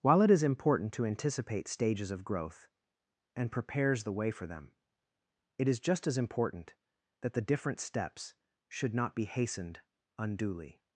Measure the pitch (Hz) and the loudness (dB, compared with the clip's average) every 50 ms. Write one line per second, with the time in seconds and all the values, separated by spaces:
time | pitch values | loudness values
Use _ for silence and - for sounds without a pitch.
0 | - 131 156 185 214 208 202 160 151 139 135 - - 156 135 85 95 110 - - | 6 6 8 8 8 8 8 8 6 2 2 4 4 4 4 4 2 -4 -2 -2
1 | 120 110 104 - - 147 135 - 113 - 113 98 - - - - 120 110 110 98 | 0 0 0 0 -2 -2 -2 -2 -4 -4 -4 -6 -4 -6 -4 0 2 2 2 0
2 | 104 92 98 92 92 - 104 87 80 80 - - - _ _ _ _ _ _ _ | -2 -4 -6 -8 -4 -4 -4 -4 -4 -6 -10 -16 -20 _ _ _ _ _ _ _
3 | _ _ _ _ _ _ _ 123 123 113 - 123 113 - - 139 139 139 135 117 | _ _ _ _ _ _ _ -4 -4 -2 -2 -4 -6 -2 -2 0 2 2 2 0
4 | 107 107 98 104 110 110 107 - 92 82 85 80 71 65 _ _ _ _ _ _ | -2 -4 -4 -2 -2 -2 -2 -4 -10 -10 -10 -12 -14 -18 _ _ _ _ _ _
5 | _ _ _ _ _ _ _ _ _ _ _ - 135 135 127 113 - 170 180 170 | _ _ _ _ _ _ _ _ _ _ _ 0 2 2 2 2 2 0 0 2
6 | - 160 127 131 123 110 - - 117 - - 87 82 - - _ _ _ _ _ | 0 0 0 0 -2 0 0 0 0 0 -2 -8 -14 -16 -20 _ _ _ _ _
7 | _ _ _ _ - 120 - 123 107 - 143 143 - 147 127 - - - - 120 | _ _ _ _ -8 -2 -2 -2 0 0 -2 0 0 -4 -4 -4 -10 -6 -4 -4
8 | 92 73 _ - - - - _ _ _ _ _ _ _ - - 139 120 104 123 | -4 -4 _ -12 -16 -16 -16 _ _ _ _ _ _ _ -6 -4 -2 0 0 0
9 | 123 - - 120 110 98 - 127 123 117 - 101 87 85 85 - _ _ _ _ | -2 -2 -2 -4 -4 -2 0 -2 -2 -2 -2 -8 -8 -10 -12 -14 _ _ _ _
10 | _ _ _ - 110 107 104 95 110 101 90 85 80 69 - _ _ _ _ | _ _ _ -6 -4 -4 -2 -2 -2 -2 -2 -6 -8 -14 -16 _ _ _ _